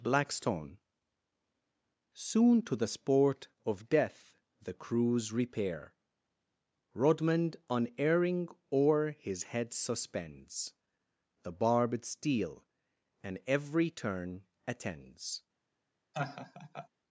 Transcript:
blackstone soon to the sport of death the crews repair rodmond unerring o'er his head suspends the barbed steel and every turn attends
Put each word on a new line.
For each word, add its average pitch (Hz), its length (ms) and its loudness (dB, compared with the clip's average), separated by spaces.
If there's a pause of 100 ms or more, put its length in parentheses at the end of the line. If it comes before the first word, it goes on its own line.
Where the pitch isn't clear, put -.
blackstone 117 760 0 (1300)
soon 233 520 4
to - 120 -2
the 110 120 0
sport 135 640 2 (180)
of 107 200 -4
death - 460 0 (260)
the - 140 -10
crews 120 580 0
repair 107 640 -4 (1000)
rodmond 160 640 2 (120)
unerring 165 800 0 (240)
o'er 151 380 2
his 98 320 -8 (100)
head 117 220 -4
suspends - 1000 -8 (680)
the 90 80 -8
barbed 117 520 2
steel 101 640 -2 (560)
and 92 240 -8
every 147 460 -2
turn 92 540 -6 (200)
attends 76 760 -10 (1700)